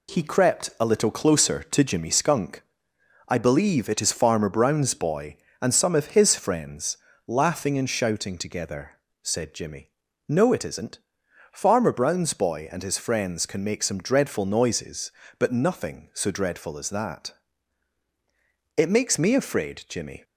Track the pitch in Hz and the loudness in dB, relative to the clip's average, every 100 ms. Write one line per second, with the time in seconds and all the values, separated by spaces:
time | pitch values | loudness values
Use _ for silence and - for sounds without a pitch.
0 | - 185 147 - 180 - - - 117 107 | -4 -4 0 4 4 4 -10 -2 0 2
1 | 110 - 156 151 - 73 - - 139 90 | 2 2 4 4 4 0 -2 2 2 0
2 | 80 - - 135 85 - _ _ _ _ | 0 0 2 2 0 -10 _ _ _ _
3 | _ _ - 123 123 139 208 151 101 107 | _ _ -2 2 4 4 4 0 0 -2
4 | 104 - 120 113 104 110 123 151 131 - | -2 2 4 4 2 4 4 4 0 0
5 | 82 73 73 - _ _ 127 - 180 151 | -4 -4 -10 -16 _ _ 0 2 2 0
6 | 143 214 208 - - 85 71 73 - - | 2 4 4 2 -2 -6 -6 -10 -10 -10
7 | _ _ - 120 160 160 147 139 131 - | _ _ -4 0 0 0 -2 -2 -2 -2
8 | 117 107 104 87 85 90 80 73 73 _ | -2 -2 -6 -8 -10 -8 -8 -10 -12 _
9 | _ _ - - 76 - 82 71 - _ | _ _ -6 -6 -6 -10 -10 -12 -18 _
10 | _ _ - 151 240 220 76 - 110 - | _ _ -2 2 4 2 -4 -8 -10 -14
11 | _ _ _ _ - - 190 240 202 - | _ _ _ _ -20 0 4 4 4 2
12 | 127 180 160 - 92 78 78 90 95 - | 0 0 -2 0 -2 -2 -8 -10 -6 -6
13 | - 113 95 85 - 101 101 107 - 98 | -2 -2 -2 -4 -6 -4 -6 -4 -4 -6
14 | - 131 139 - 98 107 123 101 - - | 0 0 2 -2 0 2 2 0 -8 -12
15 | - _ - _ - 120 156 - 85 67 | -12 _ -20 _ -4 0 -2 -2 -10 -10
16 | 80 - 104 92 92 85 87 73 71 101 | -16 -6 -4 -2 -4 -4 -10 -10 -8 -6
17 | 107 - - _ _ _ _ _ _ _ | -6 -10 -16 _ _ _ _ _ _ _
18 | _ _ _ _ _ _ _ - 160 220 | _ _ _ _ _ _ _ 0 2 2
19 | 247 - 175 262 - 104 73 71 - 92 | 2 0 2 2 0 -4 -4 -10 -10 -10
20 | 73 69 _ | -10 -14 _